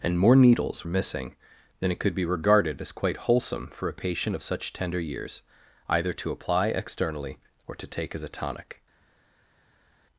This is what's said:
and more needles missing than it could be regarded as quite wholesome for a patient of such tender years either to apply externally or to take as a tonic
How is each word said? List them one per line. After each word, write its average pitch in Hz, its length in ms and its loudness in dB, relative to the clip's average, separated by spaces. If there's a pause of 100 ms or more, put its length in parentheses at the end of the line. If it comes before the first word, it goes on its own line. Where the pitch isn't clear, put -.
and 87 140 0
more 104 180 8
needles 123 520 6
missing 80 480 -4 (460)
than 92 100 0
it 104 100 -4
could 92 140 0
be 90 100 0
regarded 85 560 2
as - 120 -6
quite 92 260 -2
wholesome 117 540 0
for 90 160 -6
a 78 60 -6
patient 92 400 -4
of 80 100 -6
such - 300 -4
tender 87 280 -4
years 65 420 -6 (440)
either 85 280 0
to - 160 -6
apply 90 380 0
externally 76 720 -4 (280)
or - 80 -10
to - 120 -10
take - 280 -6
as 78 80 -6
a 73 60 -8
tonic - 520 -8 (1400)